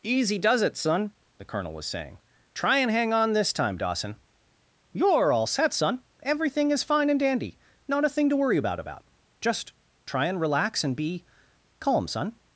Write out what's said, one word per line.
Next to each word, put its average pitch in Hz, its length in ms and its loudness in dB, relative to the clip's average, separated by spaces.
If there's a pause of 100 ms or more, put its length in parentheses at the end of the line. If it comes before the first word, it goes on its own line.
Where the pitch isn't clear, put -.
"Easy 220 360 0
does 214 240 2
it, 175 120 0
son," 196 360 0 (260)
the 98 80 -16
colonel 90 280 -6
was 78 120 -10
saying. 82 320 -8 (380)
"Try 240 220 0
and 262 120 2
hang 220 240 0
on 220 200 2
this 214 200 0
time, 107 240 0
Dawson. 98 380 -4 (760)
You're 254 380 4
all 113 140 4
set, 294 300 0
son. 196 260 0 (220)
Everything 294 480 0
is 285 120 0
fine 294 260 2
and 285 100 2
dandy. 254 400 -2 (280)
Not 285 180 2
a 294 40 2
thing 294 200 2
to 285 60 2
worry 269 220 2
about 95 220 0
about. 76 260 -12 (360)
Just - 320 -4 (340)
try 135 180 0
and 180 160 -2
relax 160 420 0
and 135 120 0
be 160 280 -4 (560)
calm, 151 280 0
son." 165 280 -4 (200)